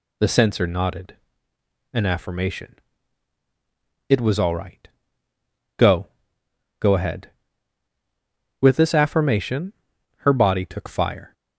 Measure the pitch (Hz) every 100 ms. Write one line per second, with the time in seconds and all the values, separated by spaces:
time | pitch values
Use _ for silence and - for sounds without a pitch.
0 | _ _ 101 - 110 - 87 87 92 92
1 | 92 - _ _ _ _ _ _ _ 120
2 | 101 87 - 90 92 - - _ _ _
3 | _ _ _ _ _ _ _ _ _ _
4 | _ 135 113 101 87 85 92 _ - _
5 | _ _ _ _ _ _ _ - 113 90
6 | - _ _ _ _ _ _ _ 104 95
7 | 87 92 - _ _ _ _ _ _ _
8 | _ _ _ _ _ _ 135 131 160 151
9 | 147 160 151 104 - 131 185 _ _ _
10 | _ _ 143 131 101 95 92 - - -
11 | 87 87 - _ _